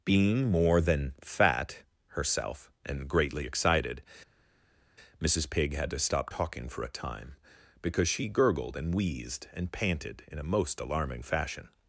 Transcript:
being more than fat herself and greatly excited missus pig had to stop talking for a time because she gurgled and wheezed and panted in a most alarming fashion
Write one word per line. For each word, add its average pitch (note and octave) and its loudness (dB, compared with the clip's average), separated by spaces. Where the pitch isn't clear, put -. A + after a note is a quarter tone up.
being G2+ 4
more E2+ 6
than D2 2
fat - 0
herself - -4
and C#2 -6
greatly D2 0
excited C#2+ 0
missus D#2 0
pig D2 0
had D2 -2
to C#2+ -4
stop - -2
talking B1+ -6
for A#1 -8
a A#1 -8
time - -10
because F2 2
she - -2
gurgled E2 2
and D#2+ -2
wheezed C#2 -2
and F2 -6
panted D#2+ -4
in D2+ -10
a D2 -6
most F#2 0
alarming B1+ -2
fashion - -4